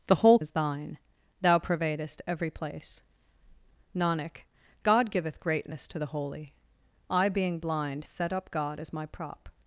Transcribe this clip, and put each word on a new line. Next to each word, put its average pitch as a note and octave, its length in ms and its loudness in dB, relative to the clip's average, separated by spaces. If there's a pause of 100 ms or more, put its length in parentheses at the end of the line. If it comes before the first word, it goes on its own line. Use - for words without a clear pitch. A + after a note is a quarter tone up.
The G#3+ 80 6
whole A3+ 240 8
is D#3 140 -2
Thine, D3+ 460 -2 (440)
Thou E3+ 160 6
pervadest D#3 680 -2
every E3 220 -2
place. - 520 -10 (920)
Nanak, E3 480 -2 (400)
God A3 260 4
giveth D#3+ 300 -2
greatness D#3 480 -2
to - 100 -8
the D3 100 -2
holy. D3 460 -6 (560)
I F#3 180 4
being F3+ 300 0
blind D3+ 500 -2
set E3+ 240 -4
up F#3+ 180 -4
God D3 300 -4
as D#3 120 -10
my D#3 140 -6
prop. - 440 -12 (160)